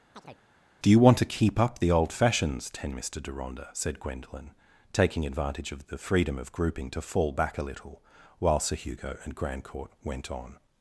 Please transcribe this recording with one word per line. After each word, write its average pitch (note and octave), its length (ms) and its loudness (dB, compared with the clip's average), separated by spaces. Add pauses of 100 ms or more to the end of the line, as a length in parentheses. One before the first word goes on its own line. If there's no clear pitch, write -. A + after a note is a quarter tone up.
(800)
"Do G2+ 80 6
you G#2+ 80 10
want B2 200 10
to - 60 2
keep - 360 2
up A#2+ 180 0
the E2+ 140 2
old E2 200 4
fashions, A2 560 0
ten, - 240 -8
Mister C2 280 -10
Deronda?" C2 520 -10
said - 280 -6
Gwendolen, C2+ 500 -10 (420)
taking F2 320 2
advantage C#2+ 460 -4
of C#2 160 -12
the C#2+ 120 -10
freedom D#2 420 2
of - 100 -12
grouping D#2+ 400 -2
to D#2 120 -8
fall D#2+ 280 -2
back D2+ 260 -2
a D#2 60 -6
little, C#2 400 -12 (380)
while D#2+ 180 2
Sir - 160 -2
Hugo - 500 -10
and C#2+ 120 -10
Grandcourt C#2 560 -8 (100)
went C2+ 300 -8
on. B1+ 260 -12 (220)